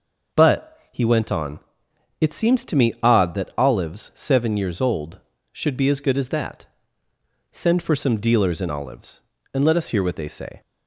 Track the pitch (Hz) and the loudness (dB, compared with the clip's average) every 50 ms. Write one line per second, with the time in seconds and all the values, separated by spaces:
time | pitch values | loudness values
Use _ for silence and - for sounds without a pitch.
0 | _ _ _ _ _ _ _ - 160 151 104 - - - - _ _ _ _ - | _ _ _ _ _ _ _ 4 6 6 4 2 -4 -20 -20 _ _ _ _ -2
1 | 120 110 117 113 110 - 107 82 78 71 73 - _ _ _ _ _ _ _ _ | 0 2 2 2 2 0 -2 -4 -2 -6 -8 -12 _ _ _ _ _ _ _ _
2 | _ _ _ _ 160 151 - - - 226 262 240 - - - 139 120 117 - _ | _ _ _ _ -4 -2 -2 -2 0 2 2 0 -2 -2 2 2 2 2 0 _
3 | - 120 117 104 92 87 82 98 95 - - - 123 139 123 98 85 78 87 104 | 2 4 6 6 4 2 0 -6 -6 -4 -2 0 2 2 2 0 -2 -4 -6 -10
4 | - - _ - - - 135 127 117 113 107 104 98 92 87 - 131 127 104 80 | -16 -16 _ -18 -2 0 0 2 2 0 0 0 -2 -2 -2 -2 -2 -2 -2 -2
5 | 76 82 82 - _ _ _ _ _ _ _ - - 151 131 123 135 139 143 139 | -6 -10 -14 -20 _ _ _ _ _ _ _ -4 -4 -4 -2 0 0 0 0 0
6 | - 139 127 139 131 - - 151 110 67 - _ - _ _ _ _ _ _ _ | 0 0 0 0 -2 -4 -4 -6 -6 -8 -10 _ -20 _ _ _ _ _ _ _
7 | _ _ _ _ _ _ _ _ _ _ _ - - 175 175 180 - - 156 - | _ _ _ _ _ _ _ _ _ _ _ -2 0 0 0 2 0 0 -2 0
8 | - 135 117 104 101 117 117 107 98 90 85 80 95 82 73 73 71 65 58 60 | 2 0 0 0 2 2 2 4 2 2 0 -2 -4 -4 -4 -6 -6 -10 -12 -14
9 | - - - - _ _ _ _ _ _ - 135 143 156 160 170 156 - - 104 | -16 -18 -18 -18 _ _ _ _ _ _ -4 0 2 2 2 0 -2 -2 -2 0
10 | 92 90 85 - 76 76 - - - - - - _ _ _ _ _ | 0 -2 -2 -4 -8 -10 -8 -10 -12 -12 -14 -18 _ _ _ _ _